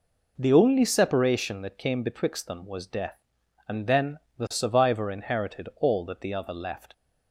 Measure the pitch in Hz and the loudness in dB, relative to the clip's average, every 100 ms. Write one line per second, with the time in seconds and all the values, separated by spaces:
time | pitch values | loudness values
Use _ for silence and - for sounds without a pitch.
0 | _ _ _ - 131 143 240 269 233 - | _ _ _ -4 6 8 8 4 2 2
1 | 190 135 127 123 - 98 98 - 135 127 | 2 4 2 2 -2 -8 -10 -6 -4 -2
2 | 117 - - - - 87 95 95 90 104 | -4 -4 -4 -4 -10 -12 -8 -10 -8 -6
3 | 90 - _ _ _ _ - 107 107 135 | -6 -10 _ _ _ _ -10 -6 2 2
4 | 143 147 _ - 110 - 120 123 127 110 | 0 -8 _ -8 -6 -4 2 4 4 2
5 | 104 98 - 120 101 - - _ 147 101 | -4 -6 -4 -4 -4 -8 -14 _ 0 0
6 | 87 92 98 98 90 85 90 80 - - | -4 -8 -6 -6 -8 -10 -8 -10 -16 -20
7 | _ _ _ | _ _ _